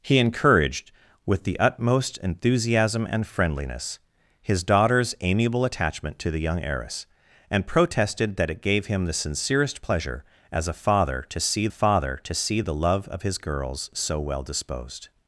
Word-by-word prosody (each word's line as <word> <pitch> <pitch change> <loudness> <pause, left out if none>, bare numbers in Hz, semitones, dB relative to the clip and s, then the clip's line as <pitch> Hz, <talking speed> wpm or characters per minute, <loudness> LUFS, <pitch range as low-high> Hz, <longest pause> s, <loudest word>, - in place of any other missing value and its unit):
He 135 - +4
encouraged, 120 -3 +4 0.3
with - - 0
the - - -3
utmost 125 +2 +2
enthusiasm 115 +3 +1
and 110 -1 -1
friendliness, 70 -10 -3 0.4
his 95 -4 0
daughters' 115 +5 +4
amiable 115 +7 +2
attachment 75 - -3
to 85 - -3
the 80 - -3
young 80 +2 -2
heiress, 70 -1 -5 0.4
and 100 -2 0
protested 110 - +1
that 85 -4 +1
it 80 - -7
gave 100 -1 +1
him 95 -3 -1
the 80 - -4
sincerest 130 - 0
pleasure - - -3 0.3
as 80 +2 -2
a 85 - -3
father 90 -12 +1
to - - -7
see 105 +1 +2
father 100 -11 +1
to - - -7
see 110 +1 +1
the 95 -8 -3
love 85 +6 0
of 95 -1 -10
his 95 -2 -2
girls 70 -6 -6
so 75 - -2
well 70 -2 -4
disposed. 60 0 -7
100 Hz, 160 wpm, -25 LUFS, 80-115 Hz, 0.4 s, He